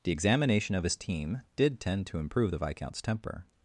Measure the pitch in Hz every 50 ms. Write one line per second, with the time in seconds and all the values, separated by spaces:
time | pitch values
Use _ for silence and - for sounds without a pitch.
0 | _ 90 82 76 - 101 117 139 151 131 107 104 - - 101 92 85 87 - -
1 | - - 92 78 76 76 104 131 - _ _ - 135 151 135 - - 90 92 98
2 | 95 - - 82 76 76 - 123 117 95 82 73 78 73 73 - 71 64 - -
3 | - - 110 110 - - - - 90 _ _ _